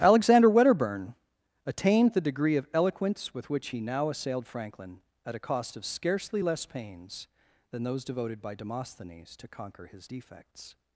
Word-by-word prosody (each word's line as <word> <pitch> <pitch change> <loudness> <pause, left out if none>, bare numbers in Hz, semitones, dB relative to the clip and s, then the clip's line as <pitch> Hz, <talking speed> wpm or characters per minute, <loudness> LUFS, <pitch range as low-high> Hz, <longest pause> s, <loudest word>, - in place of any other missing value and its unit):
Alexander 230 +2 +8
Wedderburn 215 - +4 0.5
attained 225 +4 +3
the 190 - +1
degree 150 0 0
of 140 -1 -2
eloquence 190 +3 -1
with 125 +3 -11
which 145 -1 -4
he 125 -5 -7
now 130 +7 -3
assailed 130 -4 -6
Franklin 95 -6 -12 0.3
at - - -8
a - - -9
cost - - -6
of - - -12
scarcely 195 +4 -3
less 165 -3 -2
pains 105 - -13 0.4
than 120 -1 -8
those 130 +1 -5
devoted 115 -5 -7
by 105 0 -10
Demosthenes 105 -7 -12
to - - -18
conquer 95 -3 -16
his 95 -1 -20
defects. 125 0 -17
130 Hz, 160 wpm, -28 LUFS, -, 0.5 s, Alexander